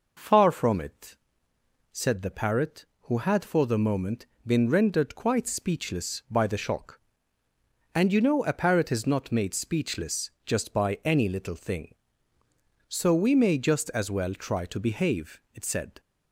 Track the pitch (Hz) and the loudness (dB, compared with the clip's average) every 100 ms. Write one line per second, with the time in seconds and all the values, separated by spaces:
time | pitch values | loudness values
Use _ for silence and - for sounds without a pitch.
0 | _ - - 214 190 - 123 98 73 _ | _ -20 4 6 6 4 0 0 -4 _
1 | - _ _ _ _ _ _ _ _ - | -20 _ _ _ _ _ _ _ _ -4
2 | 135 101 95 - 107 113 156 - _ _ | -4 -2 -6 -4 -2 -2 -2 -8 _ _
3 | - 120 147 202 - 165 127 110 107 98 | -4 -2 0 -2 0 0 2 2 2 0
4 | 92 117 - _ 117 120 117 170 220 170 | -2 -6 -10 _ 0 2 4 4 2 0
5 | 139 - 220 254 - - - 165 - 92 | -2 -2 -2 -2 -2 -6 -4 -4 -4 -6
6 | - - _ 113 107 104 - 76 - - | -6 -10 _ 0 0 -2 -4 -6 -8 -20
7 | _ _ _ _ _ _ _ _ _ 160 | _ _ _ _ _ _ _ _ _ 0
8 | 190 208 254 294 185 - 175 180 156 120 | 2 4 2 2 0 0 2 2 0 -2
9 | 131 139 - 117 98 - - 165 - - | 0 -2 0 -2 -2 -4 -4 -4 -4 -8
10 | 80 - - _ - 113 - 110 101 101 | -6 -8 -8 _ -4 -4 -2 -2 0 -2
11 | 151 156 104 95 - 85 - 87 76 _ | 0 2 0 -2 -8 -10 -6 -8 -8 _
12 | _ _ _ _ _ _ _ _ _ - | _ _ _ _ _ _ _ _ _ -2
13 | 180 165 220 277 220 147 127 151 - 117 | 2 2 4 4 4 2 2 0 -2 -4
14 | 101 98 92 95 - 98 87 107 113 110 | -2 -2 -2 -6 -4 -4 -4 -4 -4 -2
15 | 180 95 80 - _ - - 92 71 - | -2 -2 -6 -18 _ -14 -8 -6 -8 -18
16 | _ _ _ | _ _ _